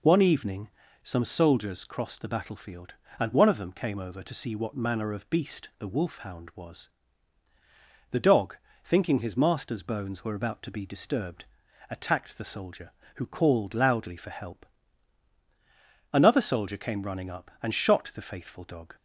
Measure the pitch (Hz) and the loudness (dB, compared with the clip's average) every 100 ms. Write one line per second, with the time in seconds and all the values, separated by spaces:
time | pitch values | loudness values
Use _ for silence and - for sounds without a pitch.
0 | 151 190 190 147 104 95 107 _ _ _ | 6 6 6 4 0 -6 -12 _ _ _
1 | - 127 117 - 160 127 104 92 - - | -2 -2 0 4 4 4 0 -8 -10 -8
2 | 113 - 110 110 - 104 - 87 90 - | -8 -8 -6 -6 -6 -14 -12 -14 -16 -20
3 | _ - 113 123 214 127 98 - 117 101 | _ -4 0 6 4 4 -6 -6 -6 -6
4 | 92 92 - - 120 107 110 139 117 113 | -8 -10 -10 -6 -6 -4 -6 -2 -2 -2
5 | 107 104 - 170 139 - - _ 101 113 | -4 -6 -2 -2 -2 -10 -12 _ -6 -2
6 | 170 - 101 87 85 - 85 82 - _ | -2 -4 -12 -12 -14 -14 -14 -16 -20 _
7 | _ _ _ _ _ _ _ _ _ _ | _ _ _ _ _ _ _ _ _ _
8 | _ 123 185 151 92 - _ _ - 190 | _ 0 6 6 4 -12 _ _ 2 2
9 | 175 131 110 92 156 160 - 110 - 107 | 4 2 2 2 2 2 -4 -8 -4 -4
10 | 98 98 110 104 113 110 - 104 95 98 | -4 -6 -6 -4 -6 -6 -10 -10 -8 -10
11 | - 131 92 87 - _ _ _ - - | -4 -4 -4 -12 -20 _ _ _ -14 -10
12 | - 156 - - 104 107 92 - 85 _ | 0 0 0 -12 -10 -10 -10 -14 -16 _
13 | - - 127 - 160 120 98 110 131 117 | -20 -10 -10 2 4 4 0 2 2 2
14 | 90 87 - - 90 90 - _ _ _ | -4 -14 -14 -12 -14 -16 -20 _ _ _
15 | _ _ _ _ _ _ _ _ _ _ | _ _ _ _ _ _ _ _ _ _
16 | _ 139 175 262 - 120 98 98 - 104 | _ 6 8 6 2 -2 -2 -6 -6 -4
17 | 98 95 92 90 - _ 113 - - 214 | -4 -6 -8 -10 -14 _ -4 0 4 4
18 | - - - 95 - - - 85 82 - | 2 -14 -12 -12 -12 -16 -14 -14 -16 -20